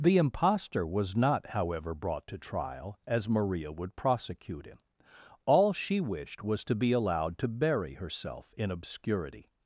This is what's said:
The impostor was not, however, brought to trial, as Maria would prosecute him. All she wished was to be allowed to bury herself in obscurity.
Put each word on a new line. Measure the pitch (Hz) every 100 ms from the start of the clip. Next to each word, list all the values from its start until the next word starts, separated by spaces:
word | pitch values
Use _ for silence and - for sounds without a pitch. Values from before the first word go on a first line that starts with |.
The | 151 190
impostor | 147 - 180 208 - 107
was | 82 98 95
not, | 101 131 131 -
however, | 107 87 82 82
brought | 78 90 73
to | - 101
trial, | - 92 67 65 95 107
as | - 120 107
Maria | 110 101 90 76
would | 78 90
prosecute | - 135 123 - 92 - 80
him. | - - _ _ _ - - -
All | - 156 208
she | 185 - 202
wished | 143 80 71 -
was | 104 107
to | -
be | 110 120
allowed | 120 104 82 80 87
to | 123
bury | 117 151 131 80
herself | 67 85 - 85 62 - -
in | 104
obscurity. | 87 - - - 101 73 - - _